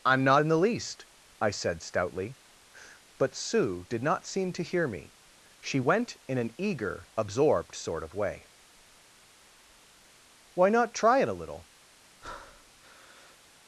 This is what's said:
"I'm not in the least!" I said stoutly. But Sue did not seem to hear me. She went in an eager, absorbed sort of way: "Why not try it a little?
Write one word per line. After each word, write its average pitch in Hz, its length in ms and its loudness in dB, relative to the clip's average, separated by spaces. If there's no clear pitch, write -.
"I'm 131 200 4
not 135 180 6
in 151 100 4
the 160 80 4
least!" 180 500 -2
I 110 100 2
said 87 320 -4
stoutly. 92 540 -4
But 131 160 0
Sue 98 540 -2
did 117 140 -4
not 160 220 -2
seem 185 280 -4
to 180 100 -8
hear 170 240 -2
me. 95 260 -10
She - 220 -4
went 170 400 0
in 131 80 -2
an 117 220 -4
eager, 113 580 -6
absorbed 107 580 0
sort 82 280 -6
of 80 100 -14
way: 90 380 -6
"Why 180 160 6
not 226 240 4
try 240 300 4
it 135 60 2
a 101 40 -2
little? 80 360 -10